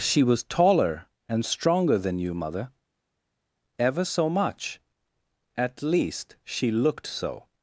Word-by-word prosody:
She 145 - +5
was 120 -2 +3
taller 170 - +3 0.2
and 115 0 -1
stronger 170 - +3
than 95 -1 -3
you, 90 -1 -3
Mother, 85 +8 -6 1.1
ever 130 +10 +1
so 165 -3 +1
much! 195 +4 -2 0.8
at 125 +2 -2
least, 160 +4 -1
she 120 - -1
looked 120 +7 0
so.' - - -6
125 Hz, 125 wpm, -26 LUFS, 100-165 Hz, 1.1 s, She